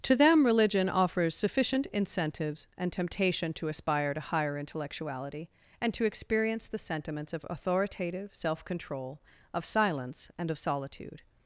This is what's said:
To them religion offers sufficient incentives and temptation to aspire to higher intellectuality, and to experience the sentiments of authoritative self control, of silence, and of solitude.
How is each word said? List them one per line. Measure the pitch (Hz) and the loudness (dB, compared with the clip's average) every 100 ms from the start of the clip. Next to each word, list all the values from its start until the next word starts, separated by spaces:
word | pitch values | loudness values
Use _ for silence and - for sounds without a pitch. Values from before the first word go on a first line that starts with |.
To | - | 4
them | 254 294 320 | 6 8 8
religion | 254 226 214 196 185 | 8 6 6 4 2
offers | 185 180 - 165 | 4 2 2 0
sufficient | - 208 - 247 269 277 | 2 2 2 2 0 0
incentives | 208 202 - 156 - 156 151 - - | -2 -2 0 -2 -2 -4 -4 -12 -6
and | 180 | -4
temptation | - 175 - 185 175 165 | -2 -4 2 2 2 -2
to | 160 160 | -2 -4
aspire | 151 - 147 147 | -4 0 0 0
to | 147 | -2
higher | 143 165 151 143 | -2 0 0 -2
intellectuality, | 143 160 147 - 156 131 139 147 165 _ _ _ | -6 -6 -8 -6 -6 -6 -8 -10 -14 _ _ _
and | 233 | -4
to | - | 0
experience | 220 - - 220 220 226 - | -2 -2 -2 0 0 -2 -6
the | 214 | -8
sentiments | - 156 151 151 147 | -4 -4 -4 -8 -6
of | 160 - | -8 -6
authoritative | 165 190 185 202 - 175 185 202 | -4 0 0 0 -2 -4 -6 -10
self | - 165 156 | -4 -2 -4
control, | - 175 - 139 131 147 _ - _ | -4 -8 -6 -8 -8 -12 _ -20 _
of | - | -6
silence, | - 214 208 147 127 - - - | 0 2 2 0 -4 -10 -14 -6
and | 170 | -4
of | 156 | -2
solitude. | 165 143 139 - - - _ _ | -2 -2 -4 -12 -14 -16 _ _